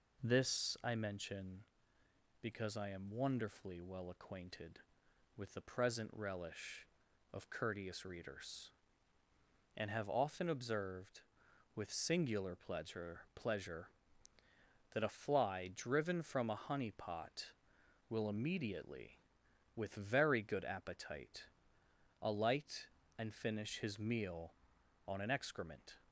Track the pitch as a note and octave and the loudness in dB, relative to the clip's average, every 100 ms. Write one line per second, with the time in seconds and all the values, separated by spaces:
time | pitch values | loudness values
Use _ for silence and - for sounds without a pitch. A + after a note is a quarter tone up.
0 | _ _ A2+ B2+ B2+ - - - A#2+ A#2 | _ _ 6 6 8 2 0 0 0 0
1 | G#2+ G2+ - G2+ F#2+ F#2+ - _ _ _ | 0 -2 -4 -4 -6 -8 -12 _ _ _
2 | _ _ _ _ A#2 - A2 G#2 G2+ F#2+ | _ _ _ _ -6 -2 -2 0 -2 -4
3 | G2 A2 C3+ B2+ G#2+ - G2 F2 F2+ F#2 | -4 2 4 4 2 -2 -8 -6 -6 -6
4 | F2+ F2+ - F#2+ F2+ - E2+ E2 - _ | -6 -8 -8 -8 -8 -10 -12 -12 -20 _
5 | _ _ _ - G2 - - - B2 A#2 | _ _ _ -10 -6 -6 -4 2 4 4
6 | A2 - G#2 F#2 E2 - - - - _ | -4 -4 -4 -2 -6 -8 -10 -10 -16 _
7 | _ _ _ G2 - - A#2 G2+ F#2+ - | _ _ _ -10 -8 -2 0 0 -4 -6
8 | F#2+ F2 D2+ C#2 - - - _ _ _ | -8 -8 -8 -10 -8 -8 -10 _ _ _
9 | _ _ _ _ _ _ _ - G#2 A2 | _ _ _ _ _ _ _ -4 -2 0
10 | G2+ A#2+ D3 - F3 C#3+ A#2+ G#2+ F#2+ F#2 | 2 2 2 2 0 0 0 0 0 -6
11 | F#2+ - - _ - - - - G#2 - | -10 -18 -20 _ -20 -20 -10 -6 -2 0
12 | - F3 C#3+ G#2 F#2+ F2+ - E2+ D#2+ - | 4 4 4 2 0 -6 -4 -4 -2 -8
13 | E2+ E2+ - - B2 G#2 F#2 E2 - _ | -8 -10 -14 -4 0 0 -2 -8 -10 _
14 | _ - - - - - - - _ A2+ | _ -20 -20 -20 -20 -20 -20 -20 _ 2
15 | G#2+ - - C#3+ G#2+ F#2 F#2 G2 A#2+ C#3+ | 2 0 4 6 6 2 -4 -4 4 4
16 | D#3+ F3 D#3 C3+ A#2 G#2 - C#3 A#2 - | 4 0 2 2 2 0 0 0 0 -4
17 | - E2+ - - - - _ - - - | -6 -6 -6 -10 -12 -16 _ -20 -20 -20
18 | _ A2+ G#2+ G#2 C#3 F#3 A#2 F2 - C2+ | _ 2 2 2 2 2 0 -2 -6 -10
19 | G#1+ - _ _ _ _ _ - G#2+ - | -12 -16 _ _ _ _ _ -4 -2 -2
20 | G2+ B2+ D#3 B2 G#2+ G2 - F#2+ - F2 | 4 6 8 6 4 -2 0 -4 -6 -10
21 | - D2 B1 - - - - _ _ _ | -8 -8 -8 -14 -16 -20 -20 _ _ _
22 | - _ A2 G#2 A2+ C#3+ - - - - | -20 _ 0 4 6 4 0 -10 -10 -20
23 | - - A2+ - A2+ A2 G#2+ - A2 G2+ | -16 -6 -6 0 0 0 -2 -2 -2 -2
24 | G#2+ A#2 F#2+ E2+ E2+ - - _ _ _ | 0 2 0 -2 -8 -14 -20 _ _ _
25 | - G2 G#2 C3+ - - E2+ C#2 - - | -4 -2 0 0 -2 -6 -6 -8 -16 -20
26 | - | -20